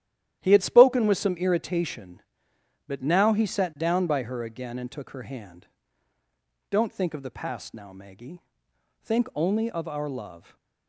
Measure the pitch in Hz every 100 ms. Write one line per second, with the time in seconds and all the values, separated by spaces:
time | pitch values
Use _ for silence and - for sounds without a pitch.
0 | _ _ _ _ 185 202 - 240 262 254
1 | 214 190 196 165 185 170 - 175 170 -
2 | 92 87 _ _ _ _ _ _ - 139
3 | 131 180 214 214 214 - 180 143 165 180
4 | 175 143 117 127 117 113 123 123 123 -
5 | 127 135 110 131 98 85 - _ _ _
6 | _ _ _ _ _ _ _ 202 226 -
7 | 180 147 135 - 135 120 - 113 101 95
8 | 98 95 123 180 _ _ _ _ _ _
9 | - 226 233 - 175 208 226 170 156 147
10 | 147 131 101 85 - _ _ _